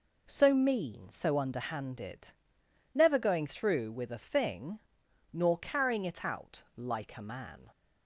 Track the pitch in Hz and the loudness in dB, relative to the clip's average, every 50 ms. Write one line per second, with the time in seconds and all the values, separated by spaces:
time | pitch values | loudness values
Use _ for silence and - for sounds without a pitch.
0 | _ _ _ _ _ - - - 285 277 277 262 262 269 269 233 160 117 101 - | _ _ _ _ _ -10 4 6 6 8 8 6 4 4 2 0 -2 -4 -8 -12
1 | 95 92 - - - 170 143 143 135 131 123 127 - - 165 147 135 131 127 113 | -14 -12 -8 -2 0 2 2 2 0 0 -4 -4 -6 -4 -6 -6 -6 -6 -8 -8
2 | 110 92 92 - - - _ _ _ _ _ _ _ _ _ _ _ _ _ 269 | -8 -10 -10 -12 -16 -20 _ _ _ _ _ _ _ _ _ _ _ _ _ 6
3 | 320 330 294 254 220 214 180 165 151 147 - - - 208 180 131 113 110 113 127 | 6 6 6 4 2 2 2 2 0 -4 -6 -2 2 2 2 2 0 -2 -4 -6
4 | 123 117 120 110 - - - 285 247 151 95 87 117 156 214 214 _ _ _ _ | -6 -6 -6 -10 -10 0 0 0 2 2 -4 -6 -8 -10 -10 -12 _ _ _ _
5 | _ _ _ _ _ _ - 165 175 175 170 170 - - - 285 269 254 233 214 | _ _ _ _ _ _ -2 2 4 4 2 2 -4 -6 -2 0 2 2 2 0
6 | 190 175 - - - 165 117 - - - - - - _ _ - 120 123 117 113 | -2 -4 -6 -4 -6 -6 -6 -6 -10 -16 -18 -20 -20 _ _ -10 -4 -4 -4 -4
7 | 104 - - 110 104 104 117 131 123 87 71 65 65 - _ _ _ _ _ _ | -4 -10 -12 -12 -10 -8 -8 -10 -10 -12 -14 -18 -20 -20 _ _ _ _ _ _
8 | _ | _